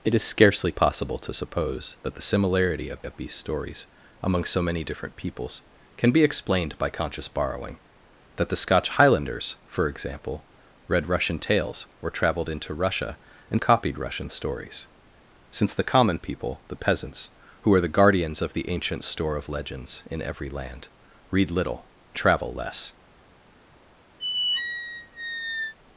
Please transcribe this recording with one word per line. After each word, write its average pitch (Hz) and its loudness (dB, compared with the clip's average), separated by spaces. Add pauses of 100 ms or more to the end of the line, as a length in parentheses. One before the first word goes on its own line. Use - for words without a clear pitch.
It 110 2
is 113 4
scarcely - 6
possible - 0
to - -8
suppose - -4
that - -6
the - -4
similarity 90 2
of 65 -10
of - -12
these - -8
stories - -6 (340)
among 90 2
so - 2
many 85 0
different - -8
peoples - -8 (340)
can 120 4
be 156 6
explained 92 0
by 71 0
conscious 78 -4
borrowing, 65 -4 (580)
that 104 0
the - 0
Scotch - 4
Highlanders 76 4 (100)
for 80 0
example 73 -8 (400)
read 85 0
Russian 85 0
tales - 0 (140)
or 85 -4
traveled 82 0
into 78 -6
Russia - -2 (320)
and 110 2
copied 110 2
Russian 69 -6
stories, - -6 (640)
since - 0
the - 0
common 107 4
people, - -8
the - -8
peasants, - -2 (320)
who 107 6
are 92 8
the 85 -2
guardians 90 4
of 82 -2
the - -4
ancient 82 -4
store 78 -2
of 73 -6
legends 73 -8
in 80 -6
every - -8
land, 67 -10 (440)
read 95 4
little 85 -2 (280)
travel 76 2
less. - -6 (3000)